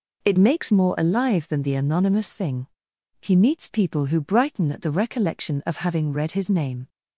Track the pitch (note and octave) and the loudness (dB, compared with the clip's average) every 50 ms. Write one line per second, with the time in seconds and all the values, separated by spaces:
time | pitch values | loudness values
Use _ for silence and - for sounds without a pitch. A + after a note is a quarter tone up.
0 | _ _ _ _ _ G#3 F#3+ F#3 F#3+ A3+ D#4+ E4+ - - G#3+ G3 F#3 F3+ - - | _ _ _ _ _ 2 4 6 4 4 4 0 0 2 2 2 2 2 0 0
1 | E3 E3 F#3+ A#3 C4 C4 G#3+ E3+ D3+ _ D#3 C#3+ C3+ C#3 C#3 C3+ C3+ C#3+ D#3 F3 | 0 0 0 0 0 0 0 -2 -2 _ -4 -2 -2 -2 -2 0 0 0 0 0
2 | F#3+ G3 G3 G#3+ G#3+ - - - G3 D3 B2+ B2+ C3 _ _ _ _ _ _ _ | 2 2 0 0 -2 -4 -6 -6 -6 -4 -4 -6 -8 _ _ _ _ _ _ _
3 | _ _ _ _ - - F#3+ F3+ G3 C4 D#4+ _ - - - A3+ G3 E3 - D3+ | _ _ _ _ -2 2 4 4 6 4 2 _ -8 -6 -2 -2 -2 0 0 -2
4 | C#3+ C3+ D#3+ E3 C#3+ - F#3+ A3+ C4+ D4+ _ - E3+ C#3+ C#3+ - - D#3 C#3+ F3 | -2 0 0 -2 0 2 0 2 2 0 _ -2 -2 -2 -2 -4 -4 -2 -2 -2
5 | A3+ - - B3 G#3+ E3+ - - - - D3+ C#3 - - D#3 - - F3 E3 D#3+ | -2 -2 -2 -2 -2 -2 -2 -4 -6 -4 -4 -4 -4 -4 -6 -4 -4 -2 -2 -2
6 | D#3 D3+ C#3 D3 D3+ D#3+ - G3 F#3 G3 G3 E3+ D3 C3 B2+ B2 B2+ _ _ _ | -2 -2 -2 -2 -4 -2 -4 -4 -2 0 0 0 0 -4 -6 -8 -12 _ _ _
7 | _ _ _ | _ _ _